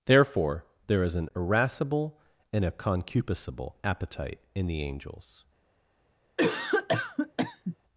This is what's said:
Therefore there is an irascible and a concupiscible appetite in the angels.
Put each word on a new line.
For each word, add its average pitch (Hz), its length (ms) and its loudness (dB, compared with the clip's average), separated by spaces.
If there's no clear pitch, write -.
Therefore 92 600 4
there 98 160 4
is 85 120 0
an 85 200 -2
irascible 131 840 0
and 107 120 2
a 85 60 2
concupiscible 87 1120 -4
appetite - 580 -6
in 92 120 -2
the 80 160 -2
angels. - 600 -10